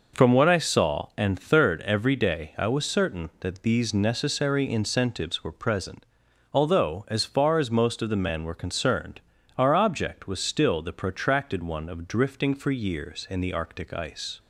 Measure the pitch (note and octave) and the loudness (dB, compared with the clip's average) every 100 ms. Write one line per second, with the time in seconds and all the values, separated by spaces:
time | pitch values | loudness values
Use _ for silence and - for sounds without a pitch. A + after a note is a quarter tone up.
0 | _ - B2 B2 D#3 E3+ - - E2 D2 | _ 6 8 8 6 4 2 2 2 0
1 | - - G2+ F#2+ - D#3 B2 D#2+ - G#2 | -6 -2 0 0 2 4 4 2 0 0
2 | A#2+ C#3 G2+ E2 D#2 - G#2 C#3 - - | 2 2 0 0 -6 -4 -2 -2 0 0
3 | F#3 F2+ E2 _ F#2 F2+ A#2 A#2 A2+ G#2 | 0 -2 -8 _ -8 -2 0 0 2 2
4 | G#2+ A#2+ D3 - C#3+ C#3 C3+ A2 G#2 - | 2 0 -4 -2 0 0 0 -2 0 0
5 | B2 - D#2+ - E2 - - G2+ - - | 0 -2 -6 -6 -8 -4 -2 -2 -4 -14
6 | _ _ _ _ _ C3+ D3+ F3+ D#2+ E2+ | _ _ _ _ _ 0 2 2 2 -4
7 | - A2 - C3+ D3 D#3+ B2+ A#2 A#2 - | -4 -4 -2 0 2 2 2 2 2 0
8 | A2+ G#2 F2+ D#2+ D#2+ E2 F2+ - C3+ F#2 | -2 0 -2 -4 -6 -8 -6 -2 -2 -2
9 | D#2+ - _ _ _ - C3 E3 A3 D3+ | -6 -18 _ _ _ 0 2 2 0 -2
10 | E2+ - - F#2 - - D3 E2 D#2+ - | -6 -6 -10 -6 -4 0 2 0 -4 -6
11 | F#2+ - - C#3 C#3 F#2+ E2+ D#2 D#2+ F2 | -6 -2 0 0 -2 -6 -4 -6 -6 -10
12 | E2+ G#2+ C3+ - C#3 C#3 C#3+ C3 G2+ D#2+ | -4 0 0 0 -2 0 -2 -2 -2 -4
13 | D2 - - F#2 F2+ E2+ E2 - E2+ F2 | -6 -12 -6 -4 -2 -2 -6 -10 -10 -8
14 | E2 - - - | -8 -10 -12 -12